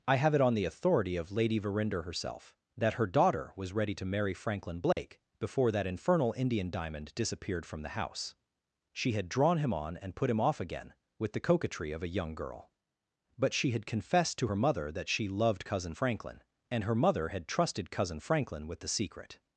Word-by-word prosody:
I 135 Hz, -, +7 dB
have 155 Hz, +4 st, +4 dB
it 150 Hz, -, +6 dB
on 125 Hz, -3 st, +6 dB
the 100 Hz, -, +2 dB
authority 105 Hz, -, +2 dB
of 85 Hz, 0 st, -4 dB
Lady 110 Hz, +1 st, +2 dB
Verinder 105 Hz, -2 st, -1 dB
herself, 85 Hz, -1 st, -7 dB, 0.2 s
that -, -, +2 dB
her -, -, +2 dB
daughter -, -, +4 dB
was 95 Hz, -1 st, -7 dB
ready 105 Hz, -2 st, 0 dB
to -, -, -7 dB
marry 100 Hz, 0 st, 0 dB
Franklin 90 Hz, -3 st, -5 dB
Blake, -, -, -1 dB, 0.2 s
before 125 Hz, -4 st, +2 dB
that 105 Hz, -2 st, 0 dB
infernal 115 Hz, -, +2 dB
Indian 115 Hz, -8 st, 0 dB
Diamond 75 Hz, -2 st, -6 dB
disappeared -, -, -3 dB
from 75 Hz, -, -9 dB
the 75 Hz, -, -8 dB
house. -, -, -4 dB, 0.6 s
She 130 Hz, -, +1 dB
had 100 Hz, -5 st, -2 dB
drawn 155 Hz, +6 st, +5 dB
him 140 Hz, -7 st, +1 dB
on 80 Hz, +1 st, -5 dB
and 95 Hz, 0 st, -10 dB
put 135 Hz, -, 0 dB
him 115 Hz, -2 st, +2 dB
off 150 Hz, +6 st, +3 dB
again, 90 Hz, -, -8 dB, 0.3 s
with 110 Hz, -1 st, -3 dB
the -, -, -2 dB
coquetry 170 Hz, -, +1 dB
of 80 Hz, -, -6 dB
a 90 Hz, -2 st, -4 dB
young 85 Hz, -5 st, -3 dB
girl. -, -, -10 dB, 0.7 s
But -, -, +2 dB
she -, -, +3 dB
had 115 Hz, -3 st, -2 dB
confessed 165 Hz, -, +2 dB
to 125 Hz, -, +2 dB
her 100 Hz, -4 st, 0 dB
mother 105 Hz, -, +2 dB
that -, -, -6 dB
she 110 Hz, -3 st, +2 dB
loved 105 Hz, +1 st, +1 dB
cousin 90 Hz, -5 st, -3 dB
Franklin, 110 Hz, +6 st, -3 dB, 0.3 s
and 115 Hz, -4 st, 0 dB
her 115 Hz, +2 st, +1 dB
mother 80 Hz, -9 st, +4 dB
had 85 Hz, -3 st, -7 dB
trusted 170 Hz, -, 0 dB
cousin 90 Hz, -8 st, -2 dB
Franklin 115 Hz, -, -1 dB
with 85 Hz, -, -9 dB
the -, -, -11 dB
secret. -, -, -3 dB
105 Hz, 205 wpm, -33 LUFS, 90-125 Hz, 0.7 s, I